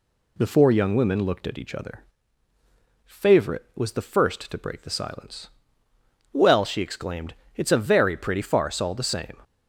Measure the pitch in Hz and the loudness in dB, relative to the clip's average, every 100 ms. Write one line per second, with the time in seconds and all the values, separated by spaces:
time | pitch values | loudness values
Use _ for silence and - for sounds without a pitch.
0 | _ _ _ - 110 156 143 107 98 107 | _ _ _ -4 0 4 6 4 2 0
1 | 113 98 95 90 - - - - - - | 0 0 -2 -4 -8 -10 -12 -12 -12 -16
2 | _ _ _ _ _ _ _ _ _ _ | _ _ _ _ _ _ _ _ _ _
3 | _ - 202 190 101 - _ - 113 - | _ -2 6 6 4 -8 _ -6 -4 -6
4 | - 202 147 - - - - - - - | -2 0 0 -2 -12 -10 -10 -12 -10 -8
5 | - - - - - _ _ _ _ _ | -8 -10 -16 -18 -18 _ _ _ _ _
6 | _ _ _ 285 202 120 98 - 90 - | _ _ _ 2 4 4 2 -4 -6 -6
7 | 90 85 82 - _ - - 143 110 202 | -8 -8 -10 -14 _ -8 0 0 2 2
8 | 101 80 - 95 - 123 76 - 90 104 | 2 -2 -4 -4 0 -2 -2 -4 -6 -4
9 | - 87 78 - _ _ | -6 -6 -8 -18 _ _